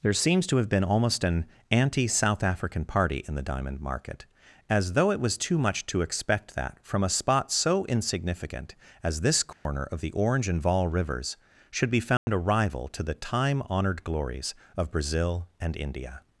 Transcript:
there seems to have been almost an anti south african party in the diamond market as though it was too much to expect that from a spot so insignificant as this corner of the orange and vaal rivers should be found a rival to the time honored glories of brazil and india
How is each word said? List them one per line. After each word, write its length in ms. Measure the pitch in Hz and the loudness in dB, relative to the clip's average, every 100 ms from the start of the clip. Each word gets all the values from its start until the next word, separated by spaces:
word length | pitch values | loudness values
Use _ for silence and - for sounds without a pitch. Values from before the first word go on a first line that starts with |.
there 120 | 107 | 2
seems 340 | 101 156 185 180 | 4 4 4 4
to 100 | 131 | 0
have 120 | 107 | 4
been 140 | 101 | 2
almost 400 | 92 107 117 - | 4 2 2 2
an 220 | 90 85 82 _ _ | 2 0 -2 _ _
anti 380 | 113 139 139 117 | 2 4 2 2
south 360 | - 107 104 | 2 2 2
african 420 | 95 90 90 - | 0 0 -2 -4
party 380 | 80 98 90 67 - | 0 2 2 0 -4
in 80 | |
the 80 | 73 | -6
diamond 360 | 67 67 67 67 | -4 -4 -6 -6
market 460 | 69 64 - - - _ - - _ | -6 -8 -10 -16 -18 _ -20 -20 _
as 240 | 107 90 | 0 2
though 180 | 90 190 | 2 2
it 100 | 202 | 2
was 160 | 113 - | -2 -2
too 200 | - 170 | 0 2
much 280 | 113 - | 2 -2
to 160 | - 95 | -2 -2
expect 540 | 82 - - 104 - | 0 -2 0 -2 -2
that 240 | - 65 - | -6 -6 -10
from 220 | - 101 | -4 0
a 60 | 95 | 0
spot 420 | - - 135 - | 0 2 2 2
so 340 | - 160 190 | 0 2 0
insignificant 920 | - 117 - 90 87 87 - 64 69 - - - | 2 0 0 -2 -4 -4 -6 -10 -12 -18 -20 -4
as 180 | 85 78 | -4 2
this 220 | 107 165 | 2 2
corner 400 | - - 76 69 | -2 -6 -4 -4
of 180 | 67 80 | -4 -6
the 100 | 82 | -4
orange 360 | - 107 131 98 | 0 0 2 0
and 120 | 85 | 2
vaal 260 | 85 92 87 | 2 2 2
rivers 500 | 87 80 62 64 - _ _ _ | 0 0 -4 -6 -12 _ _ _
should 220 | - 123 | -2 0
be 80 | 117 | 0
found 340 | - 123 - | 2 0 0
a 40 | 98 | 0
rival 500 | 87 107 104 67 64 | 2 2 2 -2 -8
to 160 | - | -6
the 100 | 80 | -6
time 480 | 76 - 120 135 139 - | -6 -4 0 0 -2 0
honored 340 | 95 98 87 | 0 0 -2
glories 520 | - 80 67 65 - - - | -4 -2 -2 -6 -8 -10 -10
of 160 | - 80 | -4 -2
brazil 560 | 82 73 80 85 87 85 _ | 0 0 0 0 -2 -6 _
and 180 | 82 73 | -6 -4
india 440 | 71 64 64 - _ _ | -6 -8 -12 -14 _ _